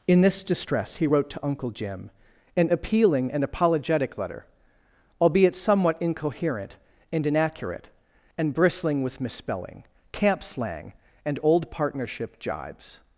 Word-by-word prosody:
In 180 Hz, 0 st, +8 dB
this 195 Hz, 0 st, +5 dB
distress 180 Hz, -2 st, -1 dB
he 160 Hz, -, +2 dB
wrote 145 Hz, -1 st, +3 dB
to 145 Hz, -, -9 dB
Uncle 135 Hz, -4 st, -3 dB
Jim 100 Hz, -2 st, -8 dB, 0.5 s
an 170 Hz, -1 st, +4 dB
appealing 170 Hz, -, +3 dB
and 145 Hz, -1 st, 0 dB
apologetic 160 Hz, -4 st, +1 dB
letter, -, -, -7 dB, 0.7 s
albeit 180 Hz, +2 st, +6 dB
somewhat 185 Hz, -3 st, +3 dB
incoherent 160 Hz, -, -3 dB, 0.4 s
and 155 Hz, -2 st, 0 dB
inaccurate, 155 Hz, +1 st, -1 dB, 0.5 s
and 155 Hz, -4 st, -1 dB
bristling 165 Hz, -5 st, +2 dB
with 130 Hz, +1 st, -5 dB
misspelling, 125 Hz, -3 st, -6 dB, 0.3 s
camp 205 Hz, -2 st, +2 dB
slang, -, -, -6 dB, 0.3 s
and 145 Hz, -2 st, -2 dB
old 160 Hz, +2 st, +4 dB
partnership 140 Hz, -7 st, -5 dB
jibes. -, -, -9 dB
160 Hz, 130 wpm, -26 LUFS, 140-175 Hz, 0.7 s, In